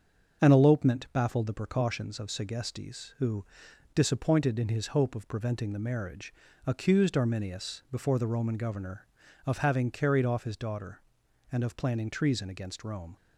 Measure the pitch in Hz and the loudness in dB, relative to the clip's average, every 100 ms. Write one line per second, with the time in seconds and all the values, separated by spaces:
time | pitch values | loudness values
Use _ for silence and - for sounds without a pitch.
0 | _ _ _ _ 151 135 143 151 131 123 | _ _ _ _ 8 10 8 8 4 2
1 | - 135 120 123 110 104 107 131 120 - | -2 -2 0 0 -2 -6 -4 0 0 -2
2 | 107 104 101 - 101 113 - - 98 120 | -8 -10 -10 -8 -6 -6 -8 -10 -12 -14
3 | - _ 127 107 - - - - _ - | -18 _ -2 -2 -8 -20 -20 -20 _ 0
4 | 147 123 - 160 139 113 107 113 - 151 | 2 0 2 2 2 -2 -2 -2 0 0
5 | 131 110 - 110 120 120 110 101 113 123 | 0 -2 -8 -6 -4 -4 -4 -4 -4 -6
6 | 92 95 - _ - _ - 123 - 190 | -8 -12 -18 _ -20 _ -6 -2 4 4
7 | 190 147 117 113 101 90 - - _ 127 | 4 2 0 0 -4 -8 -10 -14 _ -4
8 | - 127 113 117 113 110 113 101 92 98 | 0 0 0 0 -2 -2 -4 -6 -8 -12
9 | _ _ - - - 127 147 131 120 - | _ _ -20 -8 -4 0 0 2 -2 0
10 | 147 139 123 120 117 101 113 104 95 - | 2 2 2 -2 -6 -8 -6 -8 -10 -16
11 | _ _ _ _ _ 123 120 - 135 117 | _ _ _ _ _ -4 -4 -2 -2 -2
12 | 110 - 147 123 95 92 92 - 107 104 | -4 -2 0 0 -4 -10 -12 -10 -10 -10
13 | 85 - _ | -10 -16 _